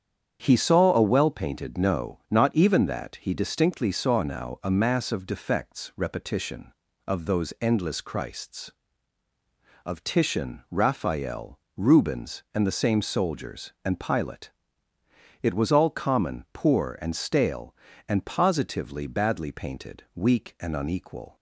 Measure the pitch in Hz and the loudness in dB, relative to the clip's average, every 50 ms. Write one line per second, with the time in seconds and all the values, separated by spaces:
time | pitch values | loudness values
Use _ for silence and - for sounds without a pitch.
0 | _ _ _ _ _ _ _ _ - - 127 110 - - 170 170 185 185 - 117 | _ _ _ _ _ _ _ _ 4 4 4 4 6 4 6 6 6 6 6 6
1 | 110 98 117 135 151 160 - - 101 73 67 - 73 64 60 87 92 98 90 67 | 4 6 6 4 4 2 0 -2 -4 -4 -4 -6 -8 -6 -2 2 2 2 2 2
2 | 60 53 - _ _ _ 107 110 127 143 - 156 175 202 196 143 98 69 64 58 | -2 -6 -12 _ _ _ 4 4 4 4 4 4 4 4 4 2 2 2 -2 -6
3 | 58 - - - - 95 87 80 95 - - - 156 180 175 - 127 101 92 - | -8 -12 -16 -8 -4 -4 -2 -2 -2 -4 0 2 2 0 2 0 -4 -2 -2 -2
4 | - 135 120 110 82 71 67 62 62 62 62 - - 95 95 98 110 120 127 127 | 0 0 0 0 0 -2 -4 -6 -8 -8 -10 -6 -2 0 2 2 2 2 0 -2
5 | - - 117 95 92 - 101 - - - 123 78 - _ _ - - - _ - | -2 -4 -6 -6 -4 -6 -8 -8 -2 -2 -2 -2 -2 _ _ -16 -16 -14 _ -4
6 | 90 82 - - _ - 110 92 - - - - - - _ _ _ _ _ _ | -4 -4 -4 -8 _ -4 -6 -4 -4 -6 -10 -12 -14 -18 _ _ _ _ _ _
7 | _ - 98 87 80 87 95 87 82 - - _ 117 117 120 104 90 80 73 - | _ -6 -4 -4 0 0 0 0 0 -4 -6 _ 0 0 2 2 0 -2 -6 -6
8 | - - - 104 71 58 - - - - - - - - _ _ _ _ _ _ | -10 -6 -6 -6 -6 -6 -10 -14 -14 -14 -14 -16 -16 -16 _ _ _ _ _ _
9 | _ _ _ _ _ _ _ _ _ _ _ _ _ _ _ _ _ - 90 - | _ _ _ _ _ _ _ _ _ _ _ _ _ _ _ _ _ -8 -8 -6
10 | _ - - 175 156 - - 95 73 64 60 62 _ _ 85 90 104 127 135 - | _ -2 0 0 0 0 -2 -4 -4 -4 -8 -12 _ _ 0 0 0 0 0 -2
11 | - 95 82 73 69 64 58 55 55 52 - _ _ _ _ - 95 120 156 156 | -2 -2 -2 -2 -4 -4 -6 -8 -10 -14 -18 _ _ _ _ -2 6 8 8 8
12 | 104 80 65 60 57 - - - _ _ - 107 104 98 - - - 120 110 107 | 6 4 -4 -6 -8 -10 -14 -16 _ _ 0 0 0 2 2 0 2 2 2 2
13 | 98 - - 117 95 85 76 64 64 58 - - - - _ _ _ 95 95 - | 0 0 -2 0 0 0 -2 -6 -10 -12 -12 -14 -16 -18 _ _ _ -2 -2 -2
14 | - - 139 123 87 62 57 _ - - _ _ _ _ _ _ _ _ _ _ | -2 -2 0 0 0 -4 -8 _ -18 -20 _ _ _ _ _ _ _ _ _ _
15 | _ _ _ _ _ - _ _ - 117 87 101 113 - 151 147 160 160 _ - | _ _ _ _ _ -20 _ _ -2 -2 0 2 2 4 4 4 4 2 _ -2
16 | - 143 131 120 90 69 64 60 - _ _ - - 156 139 101 76 64 62 - | -2 0 0 2 0 -2 -4 -8 -12 _ _ 0 2 4 4 4 2 -2 -6 -6
17 | 78 82 80 - - - - 147 123 87 67 58 58 - _ _ _ - - - | -6 -4 -4 -4 -4 -2 0 2 2 0 -2 -6 -10 -14 _ _ _ -20 -20 -20
18 | _ - 104 98 - - - - 170 190 175 151 120 - - 101 71 60 69 73 | _ -2 -2 -2 -2 -4 0 2 2 2 2 0 -2 -2 -4 -6 -6 -6 -6 -8
19 | 73 69 62 101 104 110 107 82 80 73 - - - 71 67 - - - - - | -8 -4 -2 -2 0 0 0 -2 -6 -8 -8 -6 -8 -8 -8 -8 -10 -14 -16 -16
20 | _ _ _ 82 92 120 127 113 _ - _ _ - 85 76 71 71 76 90 90 | _ _ _ 0 2 2 2 2 _ -10 _ _ -6 -4 -4 -4 -2 -2 -4 -4
21 | _ - - 60 52 - _ _ | _ -10 -12 -12 -12 -14 _ _